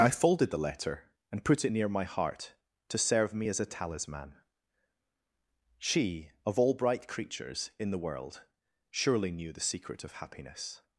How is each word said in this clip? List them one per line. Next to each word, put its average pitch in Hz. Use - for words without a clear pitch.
I 120
folded 160
the 82
letter 73
and 104
put 147
it 117
near 110
my 98
heart -
to -
serve 110
me 110
as 101
a 104
talisman,... 73
she, 87
of 107
all 131
bright 123
creatures -
in 104
the 98
world 71
surely 107
knew 82
the -
secret -
of -
happiness! -